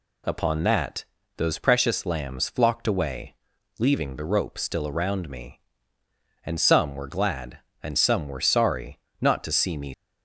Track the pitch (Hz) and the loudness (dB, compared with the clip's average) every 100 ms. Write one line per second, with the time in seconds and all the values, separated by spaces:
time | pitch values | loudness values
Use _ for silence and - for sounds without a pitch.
0 | _ _ - 82 80 78 92 104 71 - | _ _ -4 0 0 2 2 2 0 -6
1 | - _ _ - 82 - - 123 120 107 | -14 _ _ -2 -2 2 4 4 4 0
2 | 95 82 69 65 - - 117 113 - 95 | -2 -2 -4 -4 -4 4 2 4 0 0
3 | 76 62 55 _ _ _ _ - 127 139 | 0 -4 -12 _ _ _ _ 0 2 2
4 | 69 67 78 101 67 - - 85 76 73 | -2 -4 0 0 0 -6 -4 -2 -2 0
5 | 92 98 80 64 60 - _ _ _ _ | 0 -2 -4 -8 -12 -16 _ _ _ _
6 | _ _ _ _ - 85 - 151 76 69 | _ _ _ _ -6 -2 4 4 2 -4
7 | 69 82 101 67 62 - _ _ 82 76 | -6 -2 0 -2 -8 -14 _ _ -4 -2
8 | - 107 73 67 - 120 110 65 60 - | 0 0 -2 -4 0 4 2 0 -6 -14
9 | _ _ 139 - - - - 82 71 - | _ _ 0 0 -2 -2 -2 -4 -6 -10
10 | _ _ | _ _